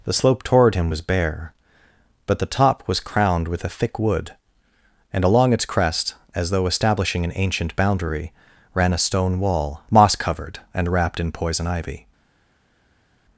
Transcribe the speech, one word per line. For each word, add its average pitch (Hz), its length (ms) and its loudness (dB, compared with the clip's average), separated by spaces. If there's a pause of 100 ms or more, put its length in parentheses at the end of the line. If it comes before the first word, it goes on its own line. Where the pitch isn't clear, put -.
The 107 80 -4
slope 131 300 2
toward 123 320 6
him 85 180 0
was 78 120 -2
bare, 80 520 -2 (720)
but 98 120 0
the - 80 -2
top - 400 0
was - 140 -2
crowned 90 480 0
with 85 160 -6
a 92 40 -6
thick - 300 -6
wood; 95 340 -2 (800)
and 92 120 0
along 120 280 4
its - 120 0
crest, - 500 -2 (200)
as 87 160 -4
though 95 160 0
establishing 98 580 0
an 85 100 -4
ancient 90 420 -4
boundary, 85 560 -2 (420)
ran 90 180 2
a 87 60 0
stone 92 420 0
wall, 78 500 -2
moss 104 260 6
covered - 440 -8 (140)
and 87 180 -2
wrapped 87 260 0
in 82 140 -4
poison 85 340 -4
ivy. 85 400 -6 (1300)